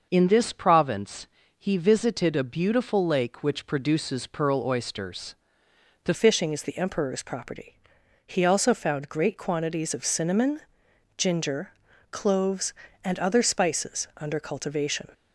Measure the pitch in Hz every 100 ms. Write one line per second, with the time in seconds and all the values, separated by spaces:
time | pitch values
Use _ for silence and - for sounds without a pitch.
0 | _ 180 180 220 - - 190 165 139 98
1 | 101 - - _ _ _ - 190 170 220
2 | 233 - 170 151 127 156 185 240 240 208
3 | 175 143 120 - 147 139 - 147 135 156
4 | - 131 - - 143 139 120 123 - -
5 | 95 87 - - _ _ _ _ _ _
6 | - 170 220 - 165 151 - - 185 -
7 | 139 127 - 127 - - - _ _ _
8 | _ _ _ - 180 196 - 214 165 147
9 | 143 156 165 - - 165 160 165 160 143
10 | - - 165 196 269 302 - _ _ _
11 | _ - 190 170 160 139 190 _ _ _
12 | _ - 208 190 190 190 - - - _
13 | 190 180 185 240 233 - 180 147 - -
14 | - - 151 151 - 143 147 147 143 -
15 | - - _